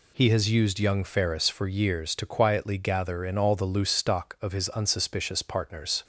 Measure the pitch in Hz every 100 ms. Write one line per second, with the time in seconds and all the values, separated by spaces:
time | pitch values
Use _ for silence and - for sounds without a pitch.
0 | _ - 123 113 104 113 107 95 101 98
1 | 92 - 87 80 - - 98 95 104 85
2 | 80 - 101 - 110 104 - 98 92 92
3 | 90 87 92 98 104 101 95 98 98 -
4 | - 92 - - 104 95 90 113 104 -
5 | - 98 - 92 - 95 85 82 73 -